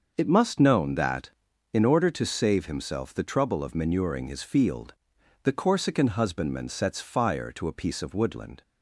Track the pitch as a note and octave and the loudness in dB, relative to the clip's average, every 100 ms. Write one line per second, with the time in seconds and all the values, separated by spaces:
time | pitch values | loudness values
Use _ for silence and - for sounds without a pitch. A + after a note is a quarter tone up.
0 | _ - E3 G3 A#3 - C#3 A2+ C#2+ C#2 | _ -4 4 4 4 4 6 6 2 0
1 | C2+ C2 - _ _ _ _ A2+ A2+ D#3+ | 0 -2 -8 _ _ _ _ 2 4 4
2 | F3 - A#2 - A2 G2 D#2+ C#2+ - C#2 | 2 0 -4 0 2 2 0 -8 -6 -8
3 | C2+ - F2 C3+ C3+ F2+ C#2 E2 D#2+ F#2 | -6 -6 -2 -2 0 -2 -2 -2 0 0
4 | F2+ C2+ C2 C#2+ - C#3 A2 A#1+ A1 _ | 0 -4 -6 -10 -2 2 2 -2 -12 _
5 | _ _ _ _ - - F#3 F#3+ - D#3+ | _ _ _ _ -4 0 0 0 -2 0
6 | C3 G2 A2 D#2+ D2+ C2 B1 - G2 - | 0 2 -2 -2 -4 -4 -8 -4 -4 -4
7 | - C3 A#2 C#2 A#1 - E2 - F2 - | -6 -2 -2 -2 -8 -6 -8 -4 -6 -4
8 | C#2+ F#2 A2 A1+ G#1 B1 _ _ | -8 -2 -2 -2 -14 -16 _ _